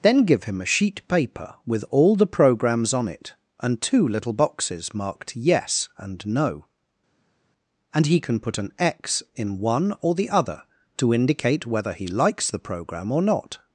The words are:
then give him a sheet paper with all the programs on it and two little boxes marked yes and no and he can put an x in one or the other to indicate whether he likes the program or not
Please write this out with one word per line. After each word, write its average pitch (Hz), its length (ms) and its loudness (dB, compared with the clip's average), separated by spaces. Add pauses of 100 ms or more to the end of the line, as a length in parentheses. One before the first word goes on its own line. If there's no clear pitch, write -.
then 247 240 6
give 143 200 2
him 95 160 -4
a 92 40 -8
sheet - 420 -2
paper - 480 -2 (100)
with 113 240 -2
all 165 260 6
the 196 120 4
programs 117 680 2
on 123 140 -2
it - 280 -10 (240)
and 123 200 -2
two 220 280 2
little 110 260 -2
boxes 104 600 -2
marked 98 420 -6
yes - 640 0
and 98 280 -12
no 104 400 -2 (1300)
and 151 120 2
he 160 140 4
can 113 220 -2
put 113 160 -6
an 101 200 -6
x - 460 -4 (120)
in 101 240 -6
one 120 420 0
or 170 120 0
the 196 160 -2
other 131 340 0 (340)
to 117 160 2
indicate 127 520 0
whether 107 280 -4
he 92 140 -8
likes 127 440 -2
the 98 80 -6
program 87 520 -8
or 151 100 2
not 196 380 -2 (160)